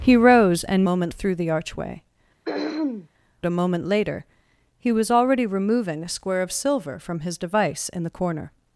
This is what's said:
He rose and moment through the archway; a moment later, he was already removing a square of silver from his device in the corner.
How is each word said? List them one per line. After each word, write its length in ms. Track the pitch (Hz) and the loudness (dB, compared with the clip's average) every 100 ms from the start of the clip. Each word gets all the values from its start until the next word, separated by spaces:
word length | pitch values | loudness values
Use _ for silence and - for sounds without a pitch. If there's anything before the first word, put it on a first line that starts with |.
He 160 | - 247 | 6 8
rose 460 | 240 247 196 170 | 8 8 6 2
and 280 | - 190 190 | 0 2 2
moment 260 | 180 170 | 2 -2
through 240 | - 196 175 | -4 -4 -2
the 140 | 165 | -2
archway; 540 | 160 - - - - _ _ _ _ - 294 302 311 294 220 160 _ _ _ 175 | -2 -4 -10 -10 -12 _ _ _ _ -8 -6 -6 -4 -6 -6 -14 _ _ _ -4
a 140 | 175 | 0
moment 260 | 185 170 147 | 0 -2 -2
later, 400 | 208 190 - - _ _ _ _ _ | -2 -2 -8 -14 _ _ _ _ _
he 140 | 240 | -2
was 180 | 220 220 | 0 2
already 360 | 240 254 262 226 | 2 4 2 0
removing 580 | 190 196 240 190 151 | -2 0 0 0 -6
a 60 | 175 | -8
square 320 | - 190 185 | -8 -4 -4
of 100 | 185 | -4
silver 480 | - 277 285 143 131 | -4 -2 -2 -4 -12
from 220 | - 170 | -8 -6
his 160 | 170 165 | -6 -8
device 500 | 175 208 175 - - | -2 0 0 -2 -8
in 160 | 180 | -6
the 60 | 165 | -8
corner. 420 | - 180 156 151 _ _ | -4 -4 -4 -10 _ _